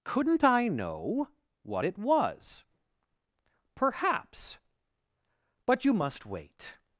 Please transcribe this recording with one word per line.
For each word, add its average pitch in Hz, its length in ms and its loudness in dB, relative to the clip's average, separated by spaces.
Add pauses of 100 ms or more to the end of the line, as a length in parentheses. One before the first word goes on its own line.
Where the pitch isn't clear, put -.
"Couldn't 311 400 2
I 240 240 4
know 117 600 -2 (340)
what 104 220 -2
it 180 140 -2
was?" 208 680 0 (1120)
"Perhaps. - 840 -2 (1080)
But 254 200 2
you 269 100 4
must 143 320 -2
wait." 87 520 -12 (220)